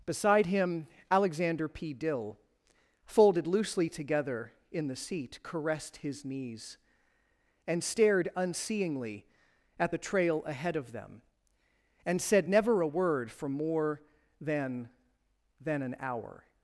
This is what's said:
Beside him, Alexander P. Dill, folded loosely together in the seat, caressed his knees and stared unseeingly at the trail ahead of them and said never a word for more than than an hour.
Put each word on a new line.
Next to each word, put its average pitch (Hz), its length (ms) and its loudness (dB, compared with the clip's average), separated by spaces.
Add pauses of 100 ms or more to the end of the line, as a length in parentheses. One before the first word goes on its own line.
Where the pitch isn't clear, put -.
Beside 202 420 4
him, 180 400 0 (220)
Alexander 165 580 2
P. 151 260 -8
Dill, 117 440 -4 (680)
folded 190 400 6
loosely 180 440 2
together 143 640 -4 (180)
in 156 160 -2
the 131 80 -4
seat, 147 480 -8
caressed 156 540 -4
his 143 280 -8
knees 131 520 -10 (920)
and 170 160 -2
stared 208 520 4
unseeingly 165 920 -4 (540)
at 170 140 0
the 165 80 -4
trail 170 460 0
ahead 151 320 -4
of 123 160 -6
them 101 300 -16 (840)
and 175 160 0
said 185 260 4
never 208 340 4
a 165 60 4
word 147 460 0
for 143 180 -8
more 151 540 -2 (380)
than 131 480 -4 (720)
than 143 200 -4
an 127 200 -4
hour. 117 440 -8 (200)